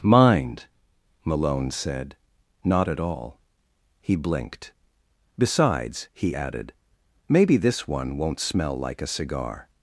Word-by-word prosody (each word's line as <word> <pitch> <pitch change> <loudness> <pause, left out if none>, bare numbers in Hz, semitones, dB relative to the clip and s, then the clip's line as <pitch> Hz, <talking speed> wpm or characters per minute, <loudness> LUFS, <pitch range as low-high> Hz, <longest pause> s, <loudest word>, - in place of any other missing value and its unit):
"Mind?" 105 - +7 0.6
Malone 75 -4 0
said. 65 +1 -5 0.5
"Not 95 0 +3
at 80 - -3
all." 85 -1 -6 0.6
He 100 - 0
blinked. 85 0 -5 0.6
"Besides," - - +2
he - - -3
added, - - -7 0.5
"maybe 180 +6 +7
this 120 +1 0
one 70 -1 -4
won't 80 +2 -3
smell 70 -4 -1
like 65 -1 -7
a - - -5
cigar." 65 -3 -5
80 Hz, 115 wpm, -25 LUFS, 65-95 Hz, 0.6 s, Mind